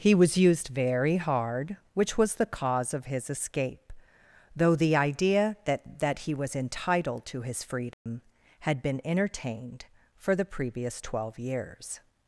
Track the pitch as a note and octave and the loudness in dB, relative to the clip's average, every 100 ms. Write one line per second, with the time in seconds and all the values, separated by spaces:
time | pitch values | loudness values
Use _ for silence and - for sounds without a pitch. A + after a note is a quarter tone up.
0 | G#3 G3 F3+ F3+ F3+ E3+ - C3 B2+ B2+ | 6 6 6 6 6 6 -2 -2 0 2
1 | C#3+ F3+ E3 C3 A#2 A#2+ D#3 G3+ _ - | 2 0 0 0 0 -4 -6 -10 _ -2
2 | G#3 - A3 - A3+ - C3+ B2+ B2 C#3+ | 0 2 2 2 -2 0 0 0 -2 -6
3 | B2+ C3+ - C#3 - - C3 D3 - - | -6 -8 -6 -8 -6 -4 -4 -6 -18 -18
4 | - _ _ - _ - E3+ D#3+ D#3+ D3+ | -18 _ _ -20 _ 2 4 6 4 4
5 | D3 C#3 F#3+ G3+ G#3+ G#3 - C#3 - - | 2 2 2 4 2 -2 -4 -4 -4 -4
6 | D3 C3+ - C#3 C#3 C#3 B2+ - - F3+ | -2 -2 -4 -4 -4 -4 -4 -4 0 0
7 | D3+ A#2+ - B2+ A#2+ A#2 - B2+ B2 - | 0 -8 -8 -8 -8 -8 -6 -6 -6 -10
8 | A#2 A#2 _ _ _ _ - C#3 C#3+ C3 | -10 -10 _ _ _ _ -2 -2 -2 -4
9 | D#3 F3 G3+ - B2+ A2 B2 B2 - _ | 0 0 0 -4 -8 -8 -10 -14 -20 _
10 | _ _ - F#3+ F#3+ - B2+ A#2+ A#2+ - | _ _ 0 0 0 -4 -6 -4 -8 -8
11 | - A#2 A2 A2+ B2 C3 F#2+ C#2+ - - | -6 -6 -6 -8 -6 -4 -6 -12 -14 -14
12 | _ _ | _ _